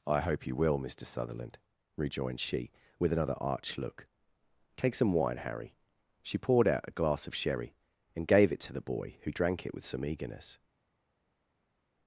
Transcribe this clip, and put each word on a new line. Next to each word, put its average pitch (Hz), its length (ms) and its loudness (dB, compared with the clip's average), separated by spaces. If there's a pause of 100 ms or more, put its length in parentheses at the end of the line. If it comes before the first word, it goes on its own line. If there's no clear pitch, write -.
"I 73 140 2
hope 78 260 -2
you 65 80 -4
will, 76 220 2
Mister 65 280 -6
Sutherland," 58 540 -8 (360)
rejoined 67 440 -2
she, 62 320 -4 (280)
with 82 140 4
another 76 240 2
arch - 400 -2
look. - 300 -8 (720)
"Take 127 180 2
some 104 180 4
wine, 65 260 2
Harry." 57 360 -8 (480)
She - 140 -4
poured 120 300 4
out 71 200 2
a - 60 -14
glass 76 340 0
of 71 80 -10
sherry, 62 400 -2 (400)
and 82 120 -4
gave 101 260 8
it - 80 -6
to - 120 -10
the 65 80 -4
boy, 62 420 -6
who - 80 -2
drank 87 340 0
it - 100 -8
with - 100 -10
some 65 200 -4
eagerness. 67 540 -6 (1500)